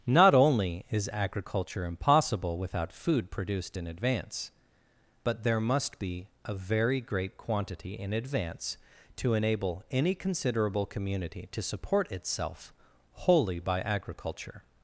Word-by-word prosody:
Not 180 +10 +10
only 110 - +5
is 105 -2 0
agriculture 100 -2 -3
impossible 90 - +3
without 90 -3 -4
food 130 - 0
produced 95 -1 -4
in 90 -2 -5
advance, 115 +9 -2 0.7
but 115 -2 -1
there 115 -2 +3
must 130 +5 0
be 90 -1 -6 0.2
a 105 - -4
very 110 +7 +1
great 95 -4 -3
quantity 100 -2 -4
in 100 +1 -5
advance 115 -7 -3 0.4
to 120 -3 +1
enable 105 -4 0
any 145 +8 +2
considerable 115 - 0
community 100 -4 -5
to - - -4
support 200 -1 0
itself 95 -1 -4 0.4
wholly 130 - +3
by 90 +1 -1
agriculture. 105 -3 -5
105 Hz, 125 wpm, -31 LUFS, 95-125 Hz, 0.7 s, Not